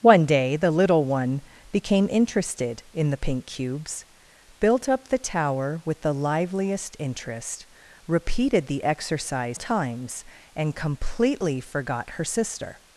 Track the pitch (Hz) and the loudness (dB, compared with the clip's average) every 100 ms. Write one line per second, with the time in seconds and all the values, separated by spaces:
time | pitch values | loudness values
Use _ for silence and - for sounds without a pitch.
0 | 233 196 151 143 131 151 175 156 190 165 | 10 8 8 4 2 2 2 4 4 4
1 | 135 135 127 139 - - - 202 - 196 | 4 0 0 -2 -6 -20 -4 -4 2 2
2 | 202 220 233 208 - - 120 117 - - | 4 2 2 0 -4 -4 -6 -6 -10 -2
3 | 151 139 - 127 - - 127 139 156 - | 0 0 0 -2 -6 -6 -6 -6 -8 -12
4 | - - - - - - 208 247 269 262 | -14 -20 -20 -20 -20 0 2 2 2 -2
5 | - 254 - 175 147 135 135 165 165 156 | 0 -4 -2 -2 0 0 -2 -4 -6 -2
6 | 156 139 147 156 180 190 196 196 - - | -2 0 0 0 -2 -2 -2 -4 -8 -6
7 | 143 123 - 113 - - - - - - | -6 -6 -8 -10 -10 -12 -14 -20 -20 -18
8 | - 165 - - 262 202 135 139 147 151 | -2 -2 2 2 4 2 0 -2 -2 -2
9 | - 156 - 131 120 123 - 220 131 117 | -4 -6 -4 -4 -4 -8 -2 -2 -2 -6
10 | 127 - - - - - 156 - 156 139 | -10 -12 -16 -20 -14 -4 -4 -2 -4 -2
11 | - - 240 285 180 131 - 143 131 120 | -2 2 0 2 -2 -4 -6 -8 -4 -8
12 | - - 160 - 220 - - - _ | -8 -8 -4 -2 -4 -6 -12 -14 _